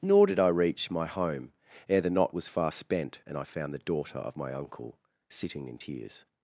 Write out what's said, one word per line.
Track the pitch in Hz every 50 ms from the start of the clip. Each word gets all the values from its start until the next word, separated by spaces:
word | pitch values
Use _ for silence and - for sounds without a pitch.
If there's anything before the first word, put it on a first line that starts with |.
Nor | - 190 196 202 208
did | 196 95 95
I | 92
reach | 90 87 85 87 85 - - - -
my | 90 82 82
home | 80 - 95 90 82 76 67 64 64 _ _ _ _ - - -
ere | - 98 95
the | 85 90
knot | 90 95 90 - -
was | 87 - -
far | - 87 85 78
spent | - - - _ 95 87 76 64 - - _
and | - 76
I | 71 69
found | - - 82 76 71 71
the | 71
daughter | _ - 85 76 69 - - 65
of | - 58 -
my | 73 71 65 65
uncle | 69 71 67 - - 58 58 - _ _ _ _ _ _
sitting | _ - - - 87 - 76 69
in | 64 60
tears. | 58 - - 69 62 53 50 - - _ _ _ _